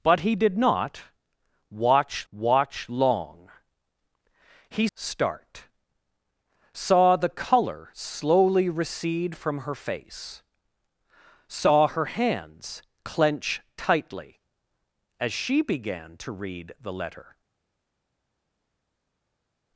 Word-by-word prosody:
But 170 +3 +6
he 220 +2 +1
did 215 -3 +2
not, 245 +1 +1 0.7
watch 130 +7 +2
watch 125 +6 +1
long. 115 - -1 1.2
He 220 +1 0
start, - - -5 1.1
saw 180 -1 +5
the 175 -1 -1
color 250 -5 0
slowly 185 +4 +2
recede 170 +1 -3
from 150 -3 -4
her 145 +1 -7
face, - - -9 1.1
saw 150 0 +5
her 160 0 -2
hands 90 - -4 0.2
clench 150 -2 0
tightly - - -2 0.8
as - - -2
she 280 +4 +1
began 90 - -6
to - - -9
read 95 -4 -10
the - - -9
letter. - - -10
150 Hz, 90 wpm, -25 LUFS, 115-185 Hz, 1.2 s, But